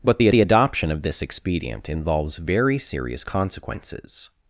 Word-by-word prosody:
But 120 Hz, -2 st, +3 dB
the 115 Hz, -3 st, +6 dB
the 115 Hz, -1 st, +7 dB
adoption 110 Hz, -, +4 dB
of 75 Hz, -1 st, -5 dB
this -, -, -1 dB
expedient 90 Hz, -3 st, -2 dB
involves 75 Hz, -1 st, -2 dB
very 115 Hz, +12 st, +1 dB
serious 65 Hz, -, -1 dB
consequences. 95 Hz, -1 st, -5 dB
90 Hz, 145 wpm, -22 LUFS, 75-115 Hz, -, the